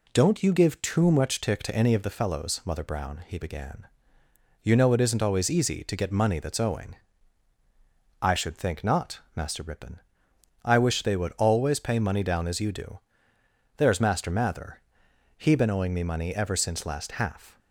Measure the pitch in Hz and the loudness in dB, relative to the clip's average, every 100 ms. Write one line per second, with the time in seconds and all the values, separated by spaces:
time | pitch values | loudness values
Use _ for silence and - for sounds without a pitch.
0 | _ - 160 220 190 180 170 - - - | _ 4 4 4 2 4 4 2 -4 2
1 | 175 151 131 - - 104 - - 120 110 | 4 4 2 -2 -2 -4 -2 2 2 2
2 | 101 - 107 78 78 - 92 82 82 76 | 0 -4 -4 -2 -6 -6 -4 -6 -4 -6
3 | 71 78 - 87 78 76 69 - - _ | -6 -12 -10 -10 -8 -10 -10 -14 -20 _
4 | _ _ _ _ _ _ 107 117 127 120 | _ _ _ _ _ _ 2 4 6 4
5 | 123 113 107 95 92 170 135 - - 98 | 2 2 0 0 0 0 0 -4 -8 -6
6 | 95 98 110 80 - - 113 87 - - | -2 2 2 0 -4 -4 -2 -4 -10 -18
7 | _ _ _ _ _ _ _ _ _ _ | _ _ _ _ _ _ _ _ _ _
8 | _ _ 92 90 87 - 95 76 101 151 | _ _ 0 2 -2 -4 -6 -4 -2 -2
9 | - - _ - 80 - 80 76 - 87 | -2 -16 _ -8 -6 -8 -10 -12 -14 -18
10 | _ _ _ _ _ _ 117 120 123 - | _ _ _ _ _ _ 2 4 4 0
11 | - 98 87 - 110 113 139 143 - 117 | -2 -2 -2 2 2 4 2 -2 -2 0
12 | 104 101 92 85 85 87 104 95 - - | 0 0 0 -2 -2 -4 -4 -6 -12 -16
13 | _ _ _ _ _ _ _ - 143 98 | _ _ _ _ _ _ _ 2 2 4
14 | 110 90 - 98 117 - - - _ _ | 2 0 -2 -2 -2 -4 -12 -18 _ _
15 | _ _ _ _ - 151 113 98 92 87 | _ _ _ _ 2 4 4 2 0 0
16 | 87 82 85 95 104 92 - 85 80 76 | -2 -2 -4 -4 -2 -2 -2 -6 -6 -8
17 | - - 104 - - _ _ | -8 -6 -6 -6 -20 _ _